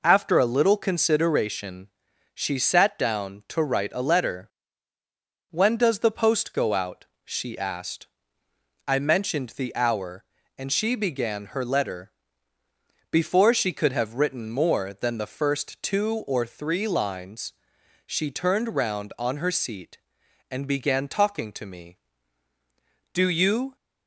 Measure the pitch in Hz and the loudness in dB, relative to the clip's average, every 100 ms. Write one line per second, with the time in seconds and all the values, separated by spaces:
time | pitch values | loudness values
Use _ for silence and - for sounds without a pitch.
0 | 165 196 - 170 123 127 170 202 - 175 | 6 4 6 4 4 4 4 4 2 -2
1 | - 151 165 143 107 - 98 92 98 _ | 2 2 4 2 0 -4 -10 -10 -16 _
2 | _ _ _ - - 135 - 175 202 - | _ _ _ -8 -4 -2 2 4 2 2
3 | 123 107 98 101 _ - 151 110 101 127 | -2 0 -4 -10 _ -4 0 0 -2 -2
4 | 131 175 123 90 101 _ _ _ _ _ | 2 2 2 -6 -12 _ _ _ _ _
5 | _ _ _ _ _ 160 202 226 240 214 | _ _ _ _ _ 2 2 4 2 4
6 | 226 220 220 226 - - 113 101 92 - | 0 4 2 2 -2 0 0 0 -2 -8
7 | - _ - - 123 101 95 90 90 - | -20 _ -10 -8 -6 -4 -4 -4 -10 -14
8 | - _ _ _ _ _ _ _ - 135 | -16 _ _ _ _ _ _ _ -2 0
9 | 143 175 196 151 127 - 127 123 120 110 | 2 0 0 -4 -6 -6 -6 0 0 0
10 | 90 92 _ _ _ - 135 - 214 240 | -4 -12 _ _ _ -12 -4 -2 -2 -2
11 | 202 139 113 104 101 135 123 139 117 90 | -2 -2 -4 -4 -6 -6 0 0 0 -6
12 | 92 _ _ _ _ _ _ _ _ _ | -12 _ _ _ _ _ _ _ _ _
13 | _ 165 165 180 208 240 190 - 151 131 | _ 0 4 6 6 4 -2 0 0 2
14 | 110 120 147 131 110 120 170 120 95 101 | -2 0 -2 0 -6 0 2 2 -2 -4
15 | 120 117 107 - 147 143 - - - 196 | -4 -2 -6 -2 -2 -2 -6 -10 -4 -2
16 | 214 226 - 127 117 - 147 175 214 156 | 0 -4 -2 -2 -2 -6 -4 -2 0 0
17 | 104 92 92 110 - _ _ _ _ _ | 0 -4 -10 -12 -14 _ _ _ _ _
18 | - - 151 - 180 202 233 156 117 104 | -8 -4 -4 -2 0 0 0 0 0 -2
19 | 104 - 123 143 180 - - 101 87 - | -6 -4 -4 -2 -4 -4 -6 -8 -12 -20
20 | _ _ _ _ _ 131 139 139 139 131 | _ _ _ _ _ -8 -4 -2 0 0
21 | 143 - 202 - 110 - 98 90 85 _ | -2 2 2 0 -8 -10 -12 -12 -14 _
22 | _ _ _ _ _ _ _ _ _ _ | _ _ _ _ _ _ _ _ _ _
23 | _ 180 185 165 190 220 262 _ _ _ | _ 0 0 4 2 2 -2 _ _ _